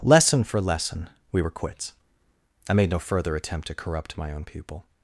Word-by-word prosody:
Lesson 150 -1 +9
for 105 0 -1
lesson 85 -5 -2 0.2
we 95 -2 +2
were 80 - -2
quits. - - -7 0.8
I - - +4
made 100 -3 +5
no 90 - 0
further 85 -2 -2
attempt 75 +1 -6
to - - -8
corrupt 80 0 -7
my 75 -3 -7
own 75 +1 -9
pupil. - - -14
90 Hz, 190 wpm, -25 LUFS, 80-105 Hz, 0.8 s, Lesson